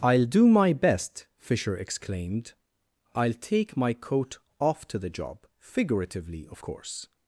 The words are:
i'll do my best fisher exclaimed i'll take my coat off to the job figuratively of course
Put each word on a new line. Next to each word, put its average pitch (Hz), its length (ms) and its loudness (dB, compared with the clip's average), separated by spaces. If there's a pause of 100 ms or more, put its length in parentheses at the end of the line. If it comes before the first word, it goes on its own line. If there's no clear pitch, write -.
i'll 127 220 4
do 202 220 6
my 202 260 6
best - 540 0 (100)
fisher 104 400 -2
exclaimed 95 760 -6 (600)
i'll 120 220 0
take 214 420 -2
my 123 160 0
coat 135 460 -4 (200)
off 151 280 -2
to - 100 -8
the 92 140 -6
job - 340 -10 (140)
figuratively 90 880 -4
of - 160 -18
course - 480 -12 (180)